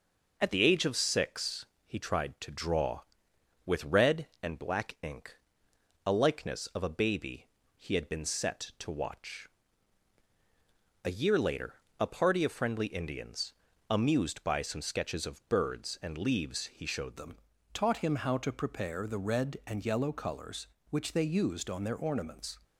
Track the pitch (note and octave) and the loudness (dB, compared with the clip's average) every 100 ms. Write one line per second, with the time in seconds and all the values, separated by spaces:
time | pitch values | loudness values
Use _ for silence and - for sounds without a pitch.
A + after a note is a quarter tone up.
0 | _ _ _ _ G3 F#2+ B2 F3+ D#3 A#2+ | _ _ _ _ 0 6 6 6 2 2
1 | - - - - - - - _ _ G#2+ | 2 2 2 -2 -8 -8 -14 _ _ -8
2 | - E2+ C#2+ - - C#2+ D#2+ D#2+ C2+ A#1 | -2 0 -2 -8 -12 -6 0 2 2 -2
3 | - _ _ _ _ _ - F2 D2 F#2 | -10 _ _ _ _ _ -2 -2 4 6
4 | B2+ D#3+ D3+ _ E2+ D#2+ D2 F#2+ - - | 6 4 -6 _ -6 -4 -2 -2 -2 -8
5 | - C2 - - _ _ _ _ _ _ | -8 -8 -14 -20 _ _ _ _ _ _
6 | G2 G2+ C#3+ D3+ - B1+ - F#2 F2 D#2+ | 0 4 4 2 -8 -6 -6 -4 -4 0
7 | A2 G2 C2+ B1+ _ _ _ _ - F#2 | 0 0 -6 -12 _ _ _ _ -2 -2
8 | D2 D#2+ D2+ - - - - _ - D2 | 0 -4 -4 -2 -2 -4 -12 _ -8 -4
9 | C#2 - - - - _ _ _ _ _ | -4 -6 -14 -14 -16 _ _ _ _ _
10 | _ _ _ _ _ _ _ _ _ _ | _ _ _ _ _ _ _ _ _ _
11 | G#2+ F2+ F3 G3 F#2+ C2+ B1 - _ _ | -4 0 4 4 4 0 -6 -12 _ _
12 | G#2 - F3 F#3 D3+ - A#2+ A2 G#2+ F2+ | -4 4 4 4 0 0 -2 0 0 -2
13 | D#2+ C2+ A1+ - - _ _ _ _ G#2+ | -4 -6 -8 -8 -8 _ _ _ _ 4
14 | B2+ D#3 D#2 - - D2 C#2 D#2+ - - | 6 4 2 -2 0 0 -2 -6 -4 -2
15 | E2+ F2 - D2+ _ G#2+ C#2 B1+ - - | -2 -4 -6 -8 _ 2 2 -4 -10 -8
16 | F2+ D#2 A2+ A#2 C#2+ - - - D#2 - | -8 -2 0 0 0 -6 -8 -8 -6 -4
17 | C2 - - - _ _ _ - A3 A3+ | -6 -8 -14 -16 _ _ _ 0 0 2
18 | D#3+ C#3+ B2+ B2+ C#3 - C#3 - F2+ E2+ | 0 0 2 0 0 -2 -4 -2 -4 -4
19 | G#2+ G#2+ G2 A#2 C3+ - - G#2+ G#2 A2 | -4 -2 2 2 0 -4 -4 -2 0 0
20 | C#3+ D3+ F2+ C#2+ D#2+ - - _ _ D3 | 0 -2 -6 -6 -8 -12 -12 _ _ -4
21 | - E3+ D#3 F3+ D3+ F2 - F#2 G2+ A#2 | 0 0 2 2 2 0 -4 -2 -2 0
22 | D#3 C#3 D#2+ - - - _ | 0 0 -4 -8 -12 -12 _